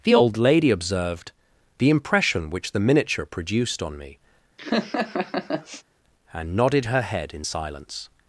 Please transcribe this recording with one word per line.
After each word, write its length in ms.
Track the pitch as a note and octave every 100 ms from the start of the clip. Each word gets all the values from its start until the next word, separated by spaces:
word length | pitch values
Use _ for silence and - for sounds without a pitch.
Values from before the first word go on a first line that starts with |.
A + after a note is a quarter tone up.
The 120 | -
old 200 | A#3 A#2+
lady 360 | G#2+ B2 D#3+ D#3
observed 600 | F#2+ F2 F#2+ F2 E2+ - _ _ _ _ _
the 140 | C3
impression 580 | D#3 - G3+ - - D#2
which 220 | F#2 -
the 80 | G#2
miniature 460 | G#2+ D3 - -
produced 580 | D#2 - E2 A2 A#2+ -
on 160 | E2 D2
me, 180 | C#2+ - _ _ _ _ - A3+ - B3 - - F#3 - - D#3 - - _ _ _ _ _
and 240 | E2+ E2 F#2+
nodded 280 | B2+ C#3+ A#2
her 160 | C3
head 320 | G#2+ G2 D2+
in 120 | D#2
silence. 680 | D2+ E2+ D2+ C#2+ D2 - - _